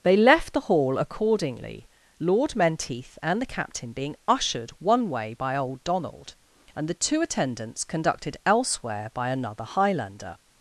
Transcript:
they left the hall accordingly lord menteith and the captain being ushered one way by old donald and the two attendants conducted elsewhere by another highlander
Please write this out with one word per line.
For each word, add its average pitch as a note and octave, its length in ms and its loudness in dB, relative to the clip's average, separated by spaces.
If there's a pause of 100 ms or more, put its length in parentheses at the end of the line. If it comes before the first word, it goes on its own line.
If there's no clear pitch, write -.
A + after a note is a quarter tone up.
they F#3 140 6
left C4 360 6
the C#4+ 80 0
hall C3+ 360 2
accordingly B2+ 880 -2 (340)
lord G3 340 2
menteith D#3+ 680 -2
and F3+ 180 0
the C4 60 -4
captain - 460 -8
being C#3 220 -6 (140)
ushered C3+ 440 0
one A3 360 2
way A2+ 240 -4
by C3 240 -4
old C3+ 280 -4
donald E3+ 500 -4 (400)
and D3+ 120 -4
the E3+ 80 -4
two D#4 280 0
attendants B2 600 -4
conducted D#3+ 600 -2
elsewhere A#2 720 0
by B2+ 160 -2
another A2+ 340 -4
highlander G#2 720 -2 (240)